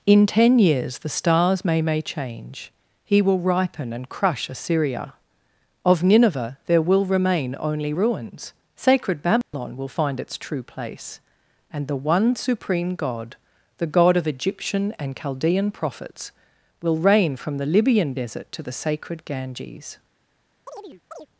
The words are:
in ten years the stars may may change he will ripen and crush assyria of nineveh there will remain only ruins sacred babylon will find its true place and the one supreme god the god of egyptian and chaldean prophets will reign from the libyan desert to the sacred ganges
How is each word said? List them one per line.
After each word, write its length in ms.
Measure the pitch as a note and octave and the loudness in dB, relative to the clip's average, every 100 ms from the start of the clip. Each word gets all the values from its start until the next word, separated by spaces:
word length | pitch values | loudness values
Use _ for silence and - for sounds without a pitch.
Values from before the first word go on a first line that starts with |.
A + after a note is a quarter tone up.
| - | 6
in 180 | G#3 | 6
ten 320 | G#3 A3 A#3 B3+ | 6 6 6 6
years 400 | F#3+ C3+ B2+ - | 6 4 -2 -8
the 120 | D#3 | -8
stars 520 | - F3 E3 F3 F#3+ | -2 2 4 2 0
may 200 | F3+ D#3+ | 0 0
may 180 | D#3+ D#3 | 0 -2
change 720 | - - B2+ A#2 A2+ C3 - _ _ _ | -4 -8 -8 -10 -14 -16 -18 _ _ _
he 160 | _ G#3 | _ 4
will 200 | G3 F#3+ | 4 2
ripen 520 | F3+ F3+ F#3 - B2 | 2 0 -2 -4 -6
and 160 | A#2 C3 | -6 -10
crush 400 | - F#3+ C3+ - | -2 -2 0 -8
assyria 680 | C3 - E3 D3 A#2+ C3+ - _ _ _ _ _ _ | -10 -2 0 0 -4 -8 -14 _ _ _ _ _ _
of 180 | F3+ F3 | 2 4
nineveh 560 | F#3 A3 A#3 C3+ A#2 C3+ - | 6 6 6 2 -6 -8 2
there 120 | E3+ | 2
will 240 | D#3+ F#3+ | 4 2
remain 500 | F#3+ F#3+ F#3 F3 B2+ B2+ | 2 2 2 0 -2 -4
only 320 | D#3 D3+ D3 | -4 -2 -4
ruins 640 | D3+ A3+ E3+ A2+ - - _ _ _ | -2 -2 -2 -8 -14 -18 _ _ _
sacred 480 | - C4 - D3+ | 2 2 0 -2
babylon 520 | F3 A#3 - C#3 B2 B2+ | 0 0 0 -6 -8 -6
will 120 | C3+ | -6
find 320 | - C#3+ C3 | -2 -2 -2
its 180 | B2+ - | -8 -10
true 240 | - C#3 | -6 -8
place 580 | B2 - A#2 - - - _ _ _ _ _ | -8 -10 -10 -10 -16 -18 _ _ _ _ _
and 160 | D3 C#3 | -8 -4
the 80 | C#3 | -4
one 400 | C#3+ F3 A3+ B3 | 0 2 2 0
supreme 580 | - A#3+ - F3 F3 | -2 -4 -2 -2 -2
god 440 | F3+ C#3 A#2 A2+ - _ _ _ _ | -4 -4 -6 -10 -14 _ _ _ _
the 100 | E3 | 0
god 280 | F3 F3 F3+ | 4 6 4
of 120 | D#3 | 0
egyptian 680 | C3+ F#3 - - G3 G3+ - | -2 -4 -4 -6 -2 -2 -4
and 160 | C#3+ C3 | -8 -6
chaldean 560 | D3 C3 D#3+ F#3 G3+ | -6 -2 0 2 0
prophets 580 | - D#3 - - - - _ _ _ _ _ | -2 -6 -6 -14 -14 -16 _ _ _ _ _
will 180 | E3+ D#3+ | -2 2
reign 380 | F3+ G#3+ E3+ C3 | 4 4 2 -2
from 220 | - C#3+ | -6 -4
the 80 | C#3+ | 2
libyan 480 | F#3 A3+ A3 D3+ | 2 4 2 0
desert 400 | B2+ A#2+ A#2 - | -2 -6 -8 -12
to 100 | - | -10
the 120 | C3+ | -10
sacred 500 | - D#3+ D3+ - E3 | -6 -4 -4 -6 -12
ganges 760 | - C3+ C3 B2 B2+ B2+ - - _ _ _ _ _ _ - - G4 G#3+ _ D#5 D4+ | -8 -8 -8 -10 -12 -12 -16 -20 _ _ _ _ _ _ -18 -16 -16 -20 _ -20 -18